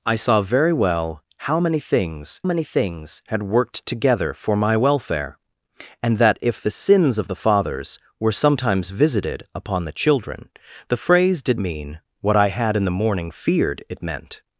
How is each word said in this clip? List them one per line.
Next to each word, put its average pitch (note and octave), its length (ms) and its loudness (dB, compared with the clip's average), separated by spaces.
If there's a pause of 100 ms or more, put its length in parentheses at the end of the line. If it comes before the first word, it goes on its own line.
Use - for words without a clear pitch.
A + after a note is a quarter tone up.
I A2+ 100 2
saw A2+ 260 2
very C3 320 2
well E2+ 480 0 (160)
how D#3 220 -2
many E3 200 0
things E2 640 -2
many E3+ 200 -2
things F2 640 -4
had G#2+ 160 -2
worked A2+ 420 0
together A2+ 480 0
for - 220 -2
my G#2+ 220 2
welfare, G2 600 -2 (640)
and A#2 160 2
that A2 240 4
if - 200 -2
the G#2+ 100 0
sins E3+ 460 4
of G2+ 100 -2
the F#2 80 -4
fathers E2 640 -2 (200)
were A2 120 2
sometimes B2 580 0
visited G2 540 0 (100)
upon F2+ 320 -4
the D2+ 60 -8
children, A#2+ 580 -2 (380)
the A#2+ 100 -2
phrase F3+ 440 2
did A2+ 180 0
mean D#2 420 -6 (220)
what G#2 140 2
I G#2 140 4
had G#2+ 260 -2
in G2+ 100 2
the F#2 60 0
morning F#2 400 -2
feared B2 580 -2
it - 120 -10
meant. - 400 -10 (180)